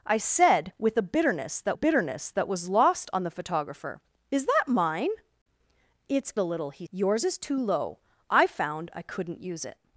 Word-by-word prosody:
I 215 - +3
said 350 - +4
with 225 +1 +1
a 230 - +4
bitterness 315 - 0
that - - -2
bitterness 305 -4 0
that 195 - -1
was 185 -2 -4
lost 330 - +4
on 185 -1 0
the 170 - -4
photographer; 165 -4 -6 0.3
"is 275 -1 0
that 315 -3 +3
mine?" 225 - +1 1.0
"It's 275 -2 -2
a 195 - +1
little," 165 -4 -4
he 140 +5 -14
"yours 200 - +1
is 370 0 0
too 280 -6 -3
low. 245 -7 -2 0.3
I 345 - +8
found 160 - -5
I 170 - -9
couldn't 175 -1 -8
use 175 -3 -7
it." - - -13
200 Hz, 180 wpm, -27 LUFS, 170-275 Hz, 1.0 s, I